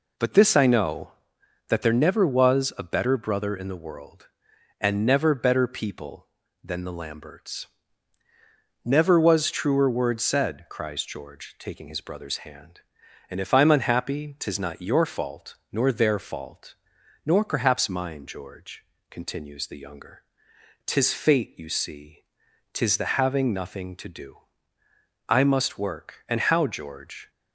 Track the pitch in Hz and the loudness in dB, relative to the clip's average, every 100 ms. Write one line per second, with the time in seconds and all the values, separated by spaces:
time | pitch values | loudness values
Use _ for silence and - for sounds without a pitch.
0 | _ _ 117 - 214 151 131 120 85 76 | _ _ 4 6 6 6 6 4 2 -2
1 | - _ _ _ _ _ _ 113 120 117 | -10 _ _ _ _ _ _ 0 2 4
2 | 156 202 170 127 127 135 131 - 92 87 | 2 4 2 4 4 4 -2 -8 -4 -2
3 | 110 131 110 101 101 95 95 90 80 73 | 0 0 0 -2 -2 -4 -6 -8 -10 -12
4 | 71 - - _ _ _ _ _ 104 101 | -14 -20 -20 _ _ _ _ _ -2 0
5 | 113 135 156 135 123 127 123 - 107 - | 2 4 4 2 2 2 0 -2 -6 -6
6 | 76 78 _ _ _ _ - 90 90 85 | -10 -12 _ _ _ _ -8 -6 -6 -8
7 | 80 76 78 76 - - - _ _ _ | -8 -10 -14 -16 -14 -12 -14 _ _ _
8 | _ _ _ _ _ _ _ _ 120 139 | _ _ _ _ _ _ _ _ 2 2
9 | 165 170 165 160 147 - 147 139 135 120 | 6 6 6 6 2 -2 0 2 2 2
10 | 123 117 - 143 110 73 85 - 78 73 | 0 0 0 0 -2 -4 -14 -10 -8 -6
11 | - - 71 71 - - - 82 76 78 | -8 -10 -12 -16 -18 -12 -12 -10 -10 -12
12 | - 76 71 - 78 71 78 85 _ _ | -10 -12 -8 -10 -10 -18 -20 -20 _ _
13 | - - _ 95 95 131 151 143 127 123 | -20 -20 _ -6 2 4 6 4 4 0
14 | - 143 147 143 - 92 90 82 104 139 | 0 -6 -8 -8 -6 -4 -4 -6 0 0
15 | 160 - 71 76 - - _ 104 131 113 | 0 -2 -6 -8 -18 -20 _ 0 0 2
16 | 110 104 - 71 67 85 - _ _ _ | 2 2 -4 -8 -8 -14 -20 _ _ _
17 | _ _ - 185 214 139 131 127 - 92 | _ _ 0 0 0 0 2 2 -2 -4
18 | 87 76 69 73 69 71 - - _ _ | -4 -8 -12 -12 -14 -16 -18 -18 _ _
19 | _ - 82 87 73 71 - 73 69 71 | _ -12 -8 -8 -10 -10 -10 -10 -14 -14
20 | - - _ _ _ _ - _ - - | -18 -20 _ _ _ _ -20 _ -2 0
21 | 127 - - 139 110 - 80 - - 73 | 0 2 4 4 2 -10 -8 -6 -6 -10
22 | 73 78 _ _ _ _ _ - 107 - | -16 -20 _ _ _ _ _ -2 0 0
23 | 90 - 131 135 131 95 90 101 92 90 | 0 0 0 2 0 -2 -4 -8 -10 -10
24 | 98 85 69 - _ _ _ _ _ _ | -12 -12 -14 -16 _ _ _ _ _ _
25 | _ _ - 120 139 135 - - 101 78 | _ _ 0 4 4 4 0 -2 -4 -4
26 | - - - 117 - 165 139 - 71 69 | -12 -20 -4 0 2 2 0 -4 -10 -12
27 | 71 - - _ _ | -16 -18 -20 _ _